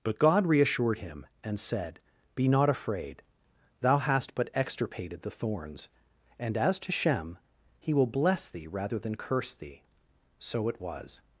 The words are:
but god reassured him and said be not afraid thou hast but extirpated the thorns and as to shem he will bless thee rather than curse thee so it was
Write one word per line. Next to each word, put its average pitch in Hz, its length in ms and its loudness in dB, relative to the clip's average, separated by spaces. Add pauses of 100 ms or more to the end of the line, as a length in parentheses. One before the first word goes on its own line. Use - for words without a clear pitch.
but 110 160 0
god 175 280 6
reassured 139 520 4
him 76 260 -10 (180)
and 104 160 -4
said 87 400 -2 (360)
be 131 120 2
not 135 220 4
afraid 90 520 -4 (600)
thou 131 160 4
hast 135 380 0
but 123 180 0
extirpated 95 680 -4
the 101 100 -6
thorns 80 560 -6 (520)
and 113 180 -4
as 151 220 2
to - 120 -6
shem 87 460 0 (420)
he 156 140 -2
will 139 140 4
bless 147 420 0
thee 80 180 -12
rather 98 320 -4
than 107 160 -4
curse - 400 -2
thee 71 280 -16 (560)
so 110 280 -2
it 117 140 -4
was 80 400 -8 (180)